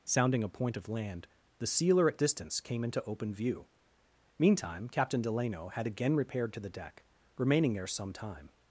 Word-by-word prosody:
Sounding 125 -2 +3
a 105 - -4
point 120 +4 -3
of 105 0 -11
land, 105 -6 -6 0.3
the - - -4
sealer 180 0 +6
at 155 - 0
distance 145 0 +1
came 120 -2 -5
into 120 0 -2
open 105 0 -6
view. 115 +4 -4 0.7
Meantime 125 - +3
Captain 130 -1 0
Delano 115 -6 -3
had 115 +4 -5
again 125 +6 0
repaired 125 -5 -1
to 115 - -8
the 100 -3 -10
deck, - - -13 0.3
remaining 140 0 +4
there 95 -2 -6
some 100 -1 -2
time. 95 -8 -12
115 Hz, 180 wpm, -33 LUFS, 105-130 Hz, 0.7 s, sealer